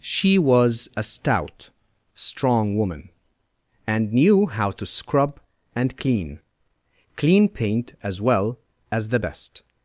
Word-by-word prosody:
She 195 -1 +3
was 120 -6 +3
a - - -1
stout, - - -2 0.4
strong 115 -6 -1
woman, 90 -9 -4 0.8
and 110 0 -1
knew 195 - +5
how 100 - -2
to - - -10
scrub 140 0 0 0.3
and 125 +2 -2
clean 90 - -2 0.8
clean 195 +7 +4
paint 115 - -3
as 100 -1 -5
well 115 -1 +1 0.3
as 110 0 -3
the 125 +1 +1
best. 110 - -7
120 Hz, 120 wpm, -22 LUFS, 110-140 Hz, 0.8 s, knew